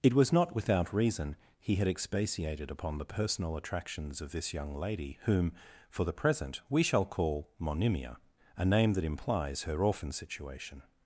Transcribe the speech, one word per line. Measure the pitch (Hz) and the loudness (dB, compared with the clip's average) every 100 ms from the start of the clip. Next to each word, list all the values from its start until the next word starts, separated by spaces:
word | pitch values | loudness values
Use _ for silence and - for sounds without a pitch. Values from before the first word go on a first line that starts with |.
It | 135 | 8
was | 127 131 | 8 6
not | 170 175 | 6 4
without | 113 110 92 85 | 0 2 4 4
reason | 101 117 101 73 73 _ _ | 2 2 0 -6 -8 _ _
he | - | -2
had | 98 95 | 2 2
expatiated | 90 - 101 104 - 80 76 71 | 0 -2 -2 -2 -2 -4 -4 -6
upon | 76 80 73 | -6 -4 -4
the | |
personal | 73 107 107 - 82 | -6 -2 -2 -2 -2
attractions | 80 - 90 - - 76 69 | -4 -4 -6 -6 -8 -8 -8
of | 73 | -6
this | 82 - | -6 -4
young | 76 73 | -6 -6
lady, | 71 92 101 71 - | -4 -4 -4 -8 -4
whom, | - 95 85 - - - _ | 2 2 2 -2 -20 -20 _
for | - | -4
the | 85 | -2
present, | - 151 147 67 - _ | 0 0 0 -6 -10 _
we | 139 | 0
shall | 165 113 | 2 2
call | 95 - 82 73 73 _ | 0 0 0 -2 -8 _
Monimia, | 80 76 113 82 62 - - _ _ - | -4 0 0 0 -4 -14 -20 _ _ 0
a | |
name | 92 104 113 | 4 6 4
that | 95 | 2
implies | 80 76 - 101 71 71 | 0 -2 -2 -2 -2 -6
her | 80 78 | -4 0
orphan | 101 98 73 | 0 0 -6
situation. | - - - 71 67 - 65 - _ | -8 -10 -12 -10 -12 -12 -16 -20 _